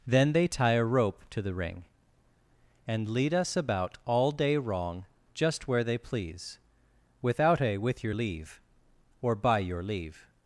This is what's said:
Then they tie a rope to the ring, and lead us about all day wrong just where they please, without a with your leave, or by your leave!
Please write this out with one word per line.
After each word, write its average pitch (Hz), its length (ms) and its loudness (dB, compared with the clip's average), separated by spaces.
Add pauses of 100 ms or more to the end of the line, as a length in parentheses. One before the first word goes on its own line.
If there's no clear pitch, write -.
Then 135 280 4
they 170 140 4
tie 120 260 2
a 117 100 4
rope 113 460 2
to - 120 -6
the 98 120 -4
ring, 87 300 -6 (1040)
and 110 220 -2
lead 131 240 0
us 180 240 -2
about 104 480 -2
all 123 260 2
day 147 260 0
wrong 92 480 -4 (280)
just - 340 -2
where 120 160 2
they 117 140 -2
please, 92 640 -8 (640)
without 151 400 2
a 104 180 0
with 123 240 -2
your 107 120 -2
leave, 98 480 -6 (600)
or 117 140 0
by 107 240 4
your 90 240 -4
leave! 90 440 -8 (180)